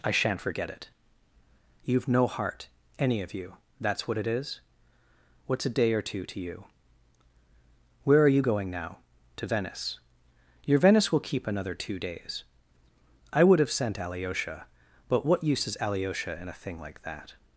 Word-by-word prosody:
I - - 0
shan't - - +2
forget - - -4
it. - - -15 0.9
You've 125 +2 0
no 125 -1 +4
heart, - - -6 0.3
any 120 -6 +1
of 90 - -10
you, 95 -2 -9 0.3
that's - - -1
what 115 - -2
it 110 - -3
is? 125 +5 -3 0.9
What's 130 0 -1
a 125 -4 -2
day 115 -3 +4
or 110 - +1
two 95 -2 -6
to - - -10
you? 90 -2 -9 1.4
Where 145 +2 +8
are 140 -2 +7
you 140 - +6
going 105 -7 0
now, 90 -3 -7 0.4
to - - -6
Venice? - - -3 0.7
Your 145 - +5
Venice 200 +4 +7
will 155 - +4
keep 130 -5 -5
another 95 -3 -3
two 100 +1 -6
days. 85 -1 -7 0.9
I 165 - +7
would 185 -1 +9
have 150 -5 +3
sent 105 -4 -1
Alyosha, 90 +1 -5 0.4
but - - +1
what 170 0 +3
use 145 -4 +2
is 105 - -4
Alyosha 95 -5 -3
in 90 - -11
a 90 - -12
thing 90 -4 -10
like 75 -1 -14
that? - - -11
110 Hz, 170 wpm, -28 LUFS, 90-135 Hz, 1.4 s, would